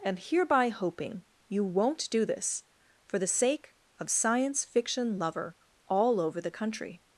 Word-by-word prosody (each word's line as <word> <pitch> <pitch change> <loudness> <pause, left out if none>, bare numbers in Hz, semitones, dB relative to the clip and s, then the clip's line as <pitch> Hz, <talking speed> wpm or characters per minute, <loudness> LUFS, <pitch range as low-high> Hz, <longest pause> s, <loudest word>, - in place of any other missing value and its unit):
Am 195 -1 -1
hereby 285 - +3
hoping 200 -1 -5 0.2
you 205 +1 0
won't 205 - +1
do 225 -1 +2
this - - -2 0.4
for 200 - -2
the 190 - -1
sake 260 +10 +2 0.2
of - - -4
Science 260 +5 +3
Fiction 240 -3 -1
lover 165 0 -4 0.3
all 205 +2 +4
over 165 +1 -2
the 170 0 -5
country. 215 -2 -6
220 Hz, 150 wpm, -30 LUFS, 185-245 Hz, 0.4 s, all